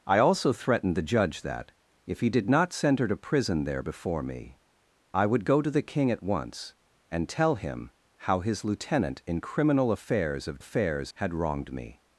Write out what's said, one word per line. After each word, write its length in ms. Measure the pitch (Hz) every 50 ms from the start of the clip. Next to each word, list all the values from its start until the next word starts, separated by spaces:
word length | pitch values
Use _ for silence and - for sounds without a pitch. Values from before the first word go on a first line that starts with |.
| _
I 100 | - 98
also 340 | 104 123 160 190 - - 147
threatened 440 | 117 - - - 120 - - 92 82
the 80 | 90 80
judge 400 | 76 117 113 101 80 - - -
that, 300 | 73 62 60 - - _ _ _ _ _ _ _
if 140 | - 90 -
he 80 | 120 117
did 200 | 104 127 98 101
not 240 | 135 156 180 175 -
send 240 | - - 147 139 127
her 80 | 127
to 80 | 98 101
prison 500 | - - - 160 143 110 - 90 78 71
there 180 | 71 69 67
before 400 | 67 80 73 - - 95 85 78
me, 360 | 67 65 64 62 57 62 - _ _ _ _ _ _ _ _ _ _ _
I 140 | - 92 104
would 180 | 104 113 - 92
go 160 | - 135 151
to 100 | 147 151
the 120 | 139 151
King 280 | - - - 151 139 127
at 120 | 110 -
once, 520 | - 92 101 80 64 58 - - - - _ _ _ _ _ _ _ _
and 180 | 82 85 82 -
tell 280 | - - 160 160 151
him 340 | 104 - 73 62 60 58 58 _ _ _ _ _ _
how 220 | - - 95 92
his 240 | 90 113 107 - -
lieutenant 580 | 107 104 - - - 170 139 92 71 65 - _
in 140 | - 85 85
criminal 520 | - - - - 151 151 143 135 131 117
affairs 560 | 101 - - - 127 104 85 76 71 69 - -
of 120 | 71
affairs 560 | 67 - - - 131 104 85 76 71 69 - -
had 200 | - 104 92 82
wronged 380 | 82 82 78 73 71 65 62
me. 300 | 64 64 60 55 55 _ _ _ _